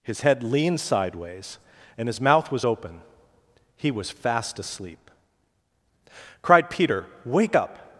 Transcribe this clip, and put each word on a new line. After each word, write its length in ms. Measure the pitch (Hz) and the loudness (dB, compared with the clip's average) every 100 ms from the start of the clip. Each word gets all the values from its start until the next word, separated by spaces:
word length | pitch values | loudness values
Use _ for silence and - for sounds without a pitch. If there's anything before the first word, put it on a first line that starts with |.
His 180 | - 107 | -8 0
head 240 | 147 131 | 2 2
leaned 360 | 117 139 165 165 | 0 0 0 -2
sideways, 760 | - 107 92 85 85 92 98 - _ - - - | 0 0 0 -6 -12 -14 -16 -20 _ -20 -20 -6
and 100 | 117 | -6
his 140 | 104 | 0
mouth 300 | 135 156 156 | 4 4 2
was 140 | 131 | -2
open. 380 | 123 113 87 82 - _ _ _ _ _ _ _ | -2 -2 -8 -18 -20 _ _ _ _ _ _ _
He 160 | 151 | -4
was 180 | 113 92 | -2 -8
fast 480 | - 123 117 - - | -6 -2 -2 -4 -12
asleep. 500 | 95 - 92 80 _ _ _ _ _ _ _ _ _ _ _ - - - | -12 -12 -14 -16 _ _ _ _ _ _ _ _ _ _ _ -20 -20 -8
"cried 260 | - 175 - | 6 6 6
Peter; 380 | - 160 98 85 - | 0 2 2 -4 -16
"wake 320 | 120 147 214 | -2 0 2
up!" 400 | 160 95 - - | 2 0 -12 -20